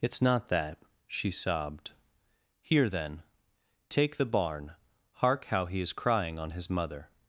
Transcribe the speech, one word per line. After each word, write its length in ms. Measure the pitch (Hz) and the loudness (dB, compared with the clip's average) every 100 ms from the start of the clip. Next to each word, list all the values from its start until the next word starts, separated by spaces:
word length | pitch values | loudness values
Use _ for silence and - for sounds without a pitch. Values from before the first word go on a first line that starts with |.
It's 200 | 123 - | -2 2
not 280 | 127 123 - | 4 4 2
that," 300 | 85 76 78 - _ | 0 0 -8 -18 _
she 240 | _ - 104 | _ -4 -2
sobbed. 600 | - - 82 76 76 - _ _ _ _ _ _ _ | -2 -2 -2 -2 -8 -16 _ _ _ _ _ _ _
"Here, 280 | - 151 120 | 0 4 4
then; 360 | 90 76 76 - _ _ _ _ _ _ | 0 -4 -8 -16 _ _ _ _ _ _
take 280 | - 147 | 0 0
the 100 | - | 0
barn: 500 | 127 110 85 76 73 82 _ _ _ | 0 2 0 -4 -10 -16 _ _ _
hark 320 | _ 127 139 | _ 2 2
how 200 | - 101 | 0 -2
he 160 | 87 95 | 0 -2
is 120 | 87 | -4
crying 440 | - 120 113 85 80 | -2 0 2 0 -4
on 140 | 80 | -6
his 180 | 85 - | -6 -2
mother." 400 | 90 80 73 73 _ | -2 -2 -6 -14 _